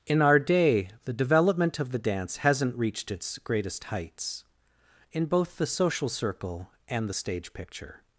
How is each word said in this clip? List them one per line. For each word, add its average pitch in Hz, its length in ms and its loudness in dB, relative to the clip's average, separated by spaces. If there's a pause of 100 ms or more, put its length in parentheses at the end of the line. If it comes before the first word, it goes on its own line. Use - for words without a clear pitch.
In 156 140 4
our 147 180 8
day 135 500 4 (160)
the 127 80 -6
development 160 680 2
of 131 120 -4
the 127 80 -4
dance 98 380 -2
hasn't 135 380 2
reached 117 360 -4
its - 260 -8
greatest 104 480 -4
heights, - 580 -10 (680)
in 165 140 -2
both 175 320 0
the 156 100 0
social 165 420 0
circle 92 640 -6 (160)
and 113 200 -2
the 98 60 -6
stage 90 400 -6
picture. - 500 -14 (160)